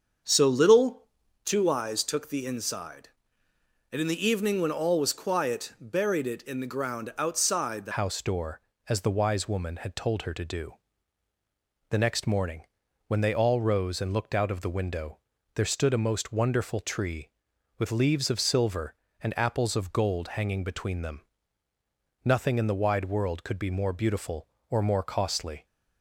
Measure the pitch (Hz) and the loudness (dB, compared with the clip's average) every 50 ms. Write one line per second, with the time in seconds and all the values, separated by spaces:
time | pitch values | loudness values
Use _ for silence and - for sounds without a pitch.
0 | _ _ _ _ _ - - - 143 135 127 123 156 185 220 240 254 247 - - | _ _ _ _ _ 0 4 6 6 6 6 6 10 10 10 10 10 4 -2 -8
1 | - _ _ _ _ _ _ _ _ - 196 208 196 170 147 123 113 110 110 107 | -20 _ _ _ _ _ _ _ _ 0 0 2 4 4 2 0 -2 -2 -2 -2
2 | - - - 147 - - 147 139 127 131 127 117 107 - - 98 87 80 71 69 | -2 -2 -2 -4 -4 -4 -6 -6 -4 -4 -6 -4 -4 -6 -6 -6 -10 -12 -14 -18
3 | - - _ _ _ _ _ _ _ _ _ _ _ _ _ _ _ _ - 143 | -20 -20 _ _ _ _ _ _ _ _ _ _ _ _ _ _ _ _ -4 -4
4 | 160 160 165 160 185 220 226 196 208 208 202 190 170 156 156 147 156 170 175 160 | -2 -2 -2 0 2 2 2 2 2 0 0 2 0 0 0 0 2 2 2 2
5 | 143 135 - - - 202 180 180 156 127 120 110 - - - _ 131 113 107 180 | 2 0 -2 -4 -4 -2 0 0 0 0 -2 -4 -6 -12 -14 _ -14 -4 -2 0
6 | 208 208 190 160 135 123 117 - - 139 135 131 131 127 120 135 139 127 120 117 | 0 2 0 0 -2 -2 -6 -6 -8 -8 -6 -6 -6 -6 -4 -4 -4 -4 -4 -6
7 | 110 120 - - 151 165 165 - - - 196 175 147 120 110 107 98 104 101 - | -8 -8 -4 -4 -4 -2 0 0 0 2 2 0 -2 -2 -4 -6 -6 -6 -2 0
8 | 104 95 - - - 110 95 87 82 78 78 - _ _ _ _ _ - 120 98 | 0 0 -2 -2 -2 -2 -2 -2 -2 -6 -8 -12 _ _ _ _ _ -2 -2 0
9 | - 110 98 104 104 107 107 101 - - 104 95 87 82 87 - - 98 - - | 0 0 2 2 2 2 2 0 -2 -2 -2 -2 -2 -4 -6 -6 -8 -8 -8 -4
10 | - 120 113 101 - 90 82 - 87 80 90 85 76 - - _ _ _ _ _ | -2 -2 -2 -2 -4 -6 -6 -6 -6 -6 -6 -6 -6 -8 -12 _ _ _ _ _
11 | _ _ _ _ _ _ _ _ _ _ _ _ _ _ _ _ _ _ - 104 | _ _ _ _ _ _ _ _ _ _ _ _ _ _ _ _ _ _ 0 2
12 | 113 117 - - - 113 104 101 95 87 80 78 - _ _ _ _ _ _ _ | 2 2 0 -2 -2 0 0 0 0 -2 -6 -12 -16 _ _ _ _ _ _ _
13 | _ _ 107 104 107 107 107 - 113 120 123 123 110 110 104 98 92 90 90 - | _ _ 0 2 2 2 2 4 4 4 2 2 2 2 2 2 0 -2 -4 -4
14 | 98 92 98 107 - _ - 104 104 101 101 90 - 92 87 95 95 90 87 82 | -4 -2 -2 -2 -2 _ 0 0 0 0 -2 -4 -4 -4 -4 -2 -4 -4 -4 -6
15 | 78 76 - _ _ _ _ _ _ _ _ - 107 - - - 143 139 127 117 | -8 -8 -12 _ _ _ _ _ _ _ _ -2 0 0 0 2 2 2 2 2
16 | 110 113 113 - - - 107 107 117 127 123 123 110 - - 104 - - - - | 2 0 0 -2 -4 -4 -2 0 0 2 2 0 -2 -2 -4 -4 -4 -4 -4 -2
17 | 101 90 82 78 73 _ _ _ _ _ _ _ _ _ _ _ 117 - 113 113 | -4 -4 -4 -8 -10 _ _ _ _ _ _ _ _ _ _ _ -4 -2 2 2
18 | 131 143 156 143 131 - 123 104 - - - 127 120 110 90 87 78 76 _ _ | 4 4 2 2 0 -2 0 0 0 2 2 2 2 2 0 -4 -6 -8 _ _
19 | _ _ _ _ - 117 - - 117 120 - - 123 110 - 113 95 90 - 120 | _ _ _ _ -6 -4 0 0 0 0 0 0 -2 0 0 -2 -4 0 0 0
20 | 110 104 92 87 87 - - - 107 104 98 98 90 92 - - - 101 90 90 | 2 2 0 -2 -4 -6 -4 -4 -2 -2 -2 -2 -4 -4 -8 -6 -6 -4 -4 -4
21 | 82 80 76 73 _ _ _ _ _ _ _ _ _ _ _ _ _ _ _ _ | -6 -6 -8 -12 _ _ _ _ _ _ _ _ _ _ _ _ _ _ _ _
22 | _ _ _ _ _ 123 127 120 - 139 123 120 110 107 101 95 104 104 104 101 | _ _ _ _ _ 2 2 2 2 0 0 2 2 0 0 2 2 2 2 0
23 | 95 92 98 104 101 92 85 85 _ - 107 90 104 95 92 92 98 98 90 90 | 0 -2 -2 0 0 -2 -2 -4 _ -8 -6 -4 -2 -2 -2 0 0 -2 -2 0
24 | 107 110 101 95 - - 85 78 - _ _ _ _ _ 123 110 104 104 101 98 | 0 0 0 -2 -4 -6 -8 -8 -8 _ _ _ _ _ -2 0 2 2 0 0
25 | 92 - - 110 98 92 - - - 82 76 73 _ _ _ _ _ _ _ _ | -2 -2 -2 -2 0 0 -2 -4 -4 -6 -10 -12 _ _ _ _ _ _ _ _